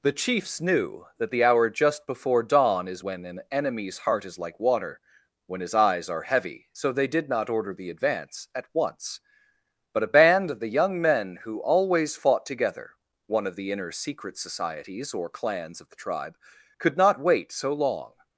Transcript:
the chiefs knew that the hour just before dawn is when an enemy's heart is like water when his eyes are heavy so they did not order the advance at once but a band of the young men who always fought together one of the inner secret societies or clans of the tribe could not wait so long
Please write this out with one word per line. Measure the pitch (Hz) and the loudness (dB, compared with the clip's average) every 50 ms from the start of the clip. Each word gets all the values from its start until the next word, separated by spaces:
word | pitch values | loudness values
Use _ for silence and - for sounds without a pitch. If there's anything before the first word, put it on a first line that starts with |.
| - | 0
the | 143 | 0
chiefs | 143 - - 247 247 208 - - - - | 0 0 -2 0 0 0 -2 -6 -8 -4
knew | 156 180 180 135 92 73 50 85 87 - _ _ | 0 0 2 2 0 -2 -8 -14 -18 -20 _ _
that | 117 107 | -6 -2
the | 127 120 117 | 2 4 6
hour | 120 120 117 117 113 | 6 6 6 4 2
just | 104 - 151 147 147 - _ | 2 2 2 2 2 0 _
before | - 127 - - 135 123 120 | -8 -10 -4 0 2 2 2
dawn | 113 104 147 143 131 117 98 90 92 | 2 4 4 6 6 6 2 0 -2
is | 95 92 87 | -6 -8 -6
when | 90 95 95 90 90 | -6 -8 -8 -8 -10
an | 87 87 90 - _ | -12 -12 -12 -12 _
enemy's | - 143 147 139 120 113 101 95 - - | -4 -2 -2 -2 -4 -4 -6 -8 -8 -4
heart | - - 120 104 95 | 0 0 0 0 -2
is | 95 85 90 | -10 -10 -8
like | 87 85 - _ | -8 -8 -6 _
water | 107 123 127 110 92 80 69 _ _ _ _ _ _ _ _ _ _ | 2 2 2 2 -2 -8 -12 _ _ _ _ _ _ _ _ _ _
when | - 90 92 | -10 -8 -6
his | 90 82 - | -6 0 4
eyes | 110 107 101 92 87 82 92 | 4 4 4 4 0 -4 -4
are | 85 80 | -6 -6
heavy | 80 - 131 127 92 87 60 - _ _ | -2 0 0 0 0 -2 -12 -12 _ _
so | _ - - 139 | _ -4 -4 -2
they | 123 135 139 131 | 0 0 -2 0
did | 139 165 156 139 | 0 -2 -2 0
not | 127 113 107 113 | -2 -2 -2 0
order | 117 110 101 98 92 | -2 -2 -2 -4 -8
the | 101 92 87 | -8 -10 -12
advance | 82 78 120 147 131 90 71 _ - - - _ _ | -6 -2 0 0 0 -2 -8 _ -16 -18 -18 _ _
at | 127 - _ | -12 -12 _
once | _ 160 147 85 - _ - - - - _ _ _ _ _ _ _ _ _ _ _ _ _ _ | _ 0 0 0 -4 _ -14 -14 -14 -14 _ _ _ _ _ _ _ _ _ _ _ _ _ _
but | _ 110 107 | _ -2 -2
a | 104 | 4
band | - 147 160 165 180 196 196 165 | 8 8 8 8 8 4 2 -2
of | 135 101 | -4 -4
the | 113 110 | -6 -2
young | 107 139 175 196 190 175 | 2 2 2 2 0 0
men | 170 160 147 117 101 95 90 85 | 2 2 2 2 0 -6 -10 -12
who | - 113 110 104 | -10 -10 -8 -6
always | - 123 151 185 196 190 180 165 156 147 - | 0 2 2 2 4 4 2 2 2 -2 -4
fought | - - 139 123 98 - | 0 2 4 4 4 0
together | - 135 117 120 101 90 64 - - _ _ _ _ _ _ _ | -8 -2 -2 -2 -2 -2 -6 -16 -16 _ _ _ _ _ _ _
one | _ 107 110 101 | _ -2 0 0
of | 95 87 | -2 -6
the | 98 98 98 | -6 -6 -6
inner | 98 101 92 85 | -4 -6 -6 -8
secret | - - - 147 139 - - 95 - - | -8 -8 -8 -10 -10 -10 -12 -12 -10 -10
societies | - 90 - - 92 82 80 78 - - 92 107 139 - | -12 -12 -6 -6 -6 -6 -6 -8 -12 -12 -10 -10 -10 -6
or | - 98 87 82 | -6 -6 -6 -6
clans | - - - 110 101 90 82 80 85 - | -8 -6 -4 -4 -4 -4 -6 -10 -12 -18
of | 80 _ | -20 _
the | - | -20
tribe | - - 101 87 76 71 80 - _ _ - _ _ _ _ _ _ | -12 -8 -6 -6 -6 -6 -10 -14 _ _ -20 _ _ _ _ _ _
could | - 165 139 | -2 0 2
not | 165 185 202 - 120 | 4 4 4 4 2
wait | 139 180 165 107 85 _ | 2 2 2 2 0 _
so | - - - 135 | -12 -6 -4 -4
long | 147 147 147 131 104 78 64 55 _ _ _ _ _ | -2 0 -2 -2 -2 -4 -10 -14 _ _ _ _ _